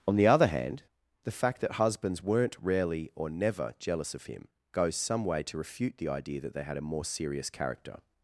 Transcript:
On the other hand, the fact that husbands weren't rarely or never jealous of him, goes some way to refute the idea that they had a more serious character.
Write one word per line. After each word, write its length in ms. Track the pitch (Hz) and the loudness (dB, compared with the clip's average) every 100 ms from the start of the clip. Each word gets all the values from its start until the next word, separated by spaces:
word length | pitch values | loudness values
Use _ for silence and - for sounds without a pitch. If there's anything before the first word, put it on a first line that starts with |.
| - | 2
On 80 | |
the 120 | 101 104 | 6 8
other 200 | 151 127 | 8 6
hand, 360 | 71 64 135 _ _ _ _ | 4 -4 -6 _ _ _ _
the 80 | - | -10
fact 300 | - 123 - | -2 -2 0
that 120 | 110 | -4
husbands 500 | - 110 104 98 87 | 2 2 2 -4 -2
weren't 340 | 92 113 123 - | 2 2 2 0
rarely 500 | 92 92 87 82 80 | 2 2 2 -2 -6
or 140 | - 78 | -6 -6
never 460 | 82 104 90 60 - | 0 0 0 -6 -4
jealous 360 | - 82 76 | -4 -4 -4
of 120 | 69 - | -8 -12
him, 220 | 50 50 _ _ | -14 -14 _ _
goes 240 | 92 85 - | 0 0 0
some 280 | - 117 | -2 0
way 180 | 101 80 | 0 -2
to 160 | 76 78 | -2 -6
refute 400 | 76 - 127 - | -8 -4 -4 -2
the 100 | 78 | -4
idea 320 | 69 69 69 | -4 -6 -6
that 140 | 69 | -6
they 100 | 71 | -8
had 140 | 71 71 | -6 -6
a 40 | |
more 220 | 76 78 | -4 -4
serious 460 | 73 - 78 71 - | -4 -6 -4 -4 -6
character. 500 | - 67 60 - 50 _ _ | -4 -4 -4 -12 -16 _ _